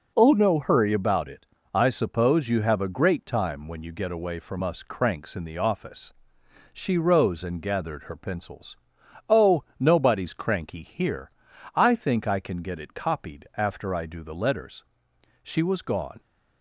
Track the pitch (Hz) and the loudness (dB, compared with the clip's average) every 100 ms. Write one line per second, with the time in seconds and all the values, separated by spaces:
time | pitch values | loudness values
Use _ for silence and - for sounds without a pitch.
0 | _ - 240 214 208 160 - 135 104 104 | _ 6 6 8 4 4 4 4 4 2
1 | 98 95 85 - _ _ _ 95 127 - | 2 0 -2 -12 _ _ _ 2 2 0
2 | 113 - 120 165 117 117 110 104 95 92 | -4 2 4 4 2 0 2 0 0 0
3 | 170 170 - 113 90 71 76 82 82 85 | 2 0 -2 -2 -2 -4 -8 -10 -10 -6
4 | 92 85 87 85 - 90 92 85 - - | -6 -4 -6 -8 -8 -6 -6 -6 -14 -2
5 | 123 80 73 98 80 80 107 101 - - | -2 -2 -10 -12 -8 -2 -2 -2 -10 -18
6 | - _ _ _ _ _ _ - - 175 | -20 _ _ _ _ _ _ -10 -2 0
7 | 165 170 113 82 90 87 101 98 82 76 | 4 4 4 0 -6 -6 -4 -4 -4 -10
8 | - 78 - 87 - - - - _ _ | -12 -10 -8 -8 -10 -16 -18 -20 _ _
9 | _ - - 220 208 165 - _ 139 170 | _ -20 2 6 6 4 -2 _ 2 4
10 | 131 101 90 - - 98 80 85 80 - | 4 2 -4 -6 -2 -2 -4 -14 -14 -6
11 | 175 76 67 _ _ - - - 220 240 | -4 -4 -10 _ _ -20 -8 2 2 2
12 | 147 117 107 98 - 90 90 85 76 - | 0 0 0 -2 -4 -8 -6 -10 -10 -6
13 | 160 156 82 71 - - 104 - 98 87 | -4 -4 -8 -16 -14 -4 -4 -4 -6 -4
14 | 82 82 78 82 117 113 60 - _ _ | -6 -10 -10 -4 -4 -4 -10 -20 _ _
15 | _ _ _ _ - 156 170 185 - 101 | _ _ _ _ -6 -2 -2 -4 -2 -4
16 | 69 - _ _ _ _ | -4 -14 _ _ _ _